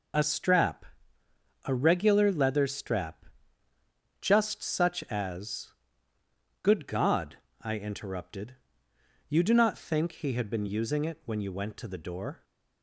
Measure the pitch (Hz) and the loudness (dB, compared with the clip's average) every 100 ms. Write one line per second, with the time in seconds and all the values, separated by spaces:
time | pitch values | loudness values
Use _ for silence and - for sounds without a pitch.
0 | _ 151 147 - - 180 104 - - - | _ -2 0 0 2 4 4 -2 -18 -20
1 | - _ _ _ _ _ - 127 147 180 | -20 _ _ _ _ _ -4 2 4 4
2 | 208 202 208 175 135 139 139 - - 107 | 4 4 4 4 2 4 0 -2 -2 -2
3 | 80 - - - _ _ _ _ _ _ | -2 -10 -20 -20 _ _ _ _ _ _
4 | _ _ - 208 208 - - - 175 - | _ _ 2 2 2 -8 -8 0 0 0
5 | - 104 95 90 104 - - _ _ _ | -6 -4 -4 -6 -8 -12 -14 _ _ _
6 | _ _ _ _ _ _ - 208 - 110 | _ _ _ _ _ _ 2 2 0 0
7 | 165 120 76 - _ _ 110 110 104 98 | 2 0 -2 -12 _ _ -6 -4 -4 -6
8 | 101 92 - 98 120 127 _ _ _ _ | -6 -6 -6 -10 -10 -14 _ _ _ _
9 | _ _ _ 151 175 233 226 156 - 156 | _ _ _ 0 4 4 4 0 -4 -2
10 | 170 - 143 123 110 110 104 107 113 147 | -2 -4 -4 -2 -2 -2 -2 -2 -2 -2
11 | 156 156 - 107 98 92 104 - 107 90 | -4 -6 -6 -4 -4 -4 -6 -6 -10 -8
12 | 90 87 110 170 _ _ _ _ | -6 -6 -8 -10 _ _ _ _